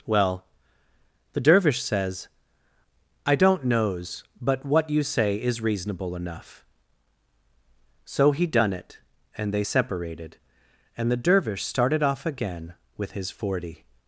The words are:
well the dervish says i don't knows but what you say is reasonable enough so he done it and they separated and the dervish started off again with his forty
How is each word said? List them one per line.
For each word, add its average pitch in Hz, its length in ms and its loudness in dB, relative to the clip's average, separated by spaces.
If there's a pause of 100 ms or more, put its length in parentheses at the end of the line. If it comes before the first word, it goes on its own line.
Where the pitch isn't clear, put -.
well 95 400 2 (880)
the 139 80 -2
dervish 160 400 6
says 95 460 -4 (960)
i 147 100 4
don't 180 300 2
knows 107 580 0 (180)
but 131 240 -2
what 151 240 2
you 151 140 0
say 104 320 0
is 113 260 -2
reasonable 95 540 -2
enough 87 480 -10 (1400)
so 143 260 4
he 147 160 0
done 117 260 2
it - 240 -12 (400)
and 104 160 -4
they 104 100 0
separated 87 760 -4 (640)
and 117 100 0
the 123 80 2
dervish 131 480 0
started 139 380 0
off 139 220 -2
again 90 480 -6 (240)
with 101 160 -6
his 95 180 -6
forty 87 540 -6 (240)